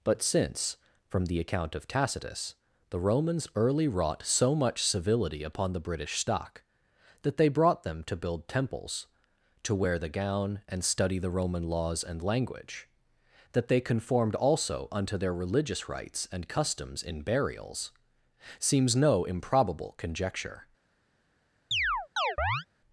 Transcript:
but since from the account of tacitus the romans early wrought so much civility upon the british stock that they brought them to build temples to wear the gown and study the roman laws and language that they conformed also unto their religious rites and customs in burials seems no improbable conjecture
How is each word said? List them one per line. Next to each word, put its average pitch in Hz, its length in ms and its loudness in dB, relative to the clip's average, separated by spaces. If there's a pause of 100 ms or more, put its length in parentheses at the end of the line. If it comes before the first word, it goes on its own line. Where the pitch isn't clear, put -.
but 110 180 2
since - 560 0 (300)
from 92 180 2
the 85 140 0
account 85 360 -2
of 78 120 -8
tacitus - 680 -2 (340)
the 92 100 -4
romans 147 560 2
early 139 320 2
wrought 87 380 0
so 127 300 4
much 139 300 0
civility 87 580 0
upon 92 300 -2
the 90 60 -2
british 78 380 -4
stock - 460 -2 (580)
that 143 160 -2
they 156 120 6
brought 160 340 4
them 80 220 -6
to - 100 -4
build 85 320 -4
temples - 600 -4 (560)
to 104 120 0
wear 90 240 2
the 82 100 -4
gown 98 580 -2
and 92 160 -4
study 92 360 2
the 90 100 -2
roman 90 340 0
laws 82 400 -2
and 82 200 -8
language - 680 -4 (600)
that 120 160 2
they 127 140 4
conformed 117 520 2
also 104 580 0
unto 101 260 -2
their 92 160 0
religious 95 540 -2
rites - 440 -8
and 90 180 -6
customs 67 540 -4
in 78 180 -6
burials 73 680 -4 (680)
seems 131 360 4
no 127 280 6
improbable 90 720 0
conjecture - 720 -6 (2250)